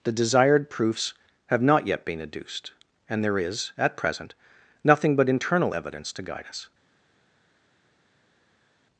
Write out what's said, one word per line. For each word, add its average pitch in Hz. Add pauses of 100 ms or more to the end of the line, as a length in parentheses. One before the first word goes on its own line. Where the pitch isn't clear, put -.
The 120
desired 127
proofs - (340)
have 120
not 147
yet 87
been 82
adduced, 78 (360)
and 107
there 104
is, 95
at 127
present, - (500)
nothing 147
but 135
internal 131
evidence 78
to -
guide -
us. - (2250)